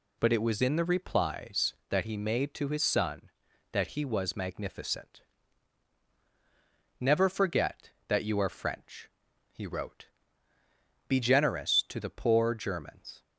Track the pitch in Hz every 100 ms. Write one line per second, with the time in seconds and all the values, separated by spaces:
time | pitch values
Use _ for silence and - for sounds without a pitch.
0 | _ _ 113 113 113 110 127 156 170 180
1 | - 98 82 - - - - - _ 98
2 | 104 107 104 117 143 - 139 151 - 117
3 | 85 78 - _ _ _ _ 104 90 -
4 | 143 107 95 98 95 - 98 - - -
5 | - - _ _ _ _ _ _ _ _
6 | _ _ _ _ _ _ _ _ _ _
7 | 127 151 190 - 190 117 80 - - _
8 | - 104 107 101 98 - - - - -
9 | - _ _ _ _ - 95 80 67 _
10 | - _ _ _ _ _ _ _ _ _
11 | _ 131 117 131 151 80 - - - 117
12 | 101 - 120 113 113 113 - 87 - -
13 | - - _